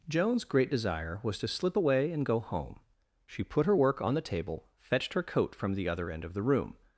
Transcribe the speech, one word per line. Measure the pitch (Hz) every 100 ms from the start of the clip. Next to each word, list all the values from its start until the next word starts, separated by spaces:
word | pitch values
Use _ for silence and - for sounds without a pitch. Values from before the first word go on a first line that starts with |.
| -
Joan's | 156 208 240
great | - 135 131
desire | 131 110 80 80 101
was | 113 101
to | 107
slip | - 180 208
away | 156 131 151
and | 156
go | 131 117
home. | - 90 62 - _ _ _ _
She | _ -
put | 98 -
her | 156
work | 190 131 -
on | 107
the | 147
table, | - 90 80 80 _ _
fetched | - 127 -
her | 185
coat | - 135 101
from | - 98
the | 98 87
other | 85 85
end | 80
of | 82
the | 95
room. | 113 131 55 - _